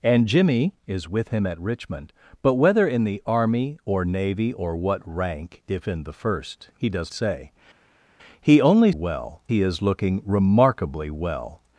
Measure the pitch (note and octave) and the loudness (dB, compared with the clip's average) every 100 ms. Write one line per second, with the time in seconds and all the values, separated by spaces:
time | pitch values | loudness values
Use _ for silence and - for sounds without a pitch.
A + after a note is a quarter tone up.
0 | A#2 A#2+ A2 C#3+ F#3+ A#2+ E3 _ - F#2+ | 4 4 4 4 4 2 0 _ -8 -8
1 | E2 G#2 A2+ A2 F#2+ E2+ F#2 A#2+ - D2+ | -4 -6 -2 -2 -2 -4 -6 -8 -8 -12
2 | D2 _ _ - C3+ B2+ E3 G#3+ F#3 B2 | -12 _ _ -2 0 4 4 4 2 2
3 | G#2+ G2+ - A#2 A2+ A#2 C3+ D3+ - F#2+ | 0 -2 -2 0 2 0 -4 -8 -4 -2
4 | F2+ F#2+ G2 G2 A2+ B2+ F2 E2 F#2 F#2+ | 0 -2 -2 -2 -4 -4 -6 -4 -2 -4
5 | - E2 F#2 D2+ F2 - - F#2+ - E2+ | -6 -6 -6 -6 -12 -18 -8 -6 -6 -8
6 | D2 - A2+ F2 C2 - - _ A#2 F#2 | -10 -8 -6 -6 -8 -20 -20 _ -6 -4
7 | E2 - G#2 D2 - _ _ _ _ _ | -8 -6 -6 -6 -12 _ _ _ _ _
8 | _ _ - _ - D3 C3 G#3+ A3+ D#2 | _ _ -20 _ 4 6 6 6 4 2
9 | E2+ C#2 A1+ - - A2 F#2+ E2+ G2 F#2+ | -4 -6 -10 -16 -4 0 0 0 -2 0
10 | G2 F#2+ G2 G2+ F#2+ G#2+ C3 A#2+ D#2+ D#2 | -2 -2 -2 2 4 6 4 2 -6 -6
11 | D2+ D2+ E2+ C#2 A1+ - _ | -8 -6 -6 -6 -10 -16 _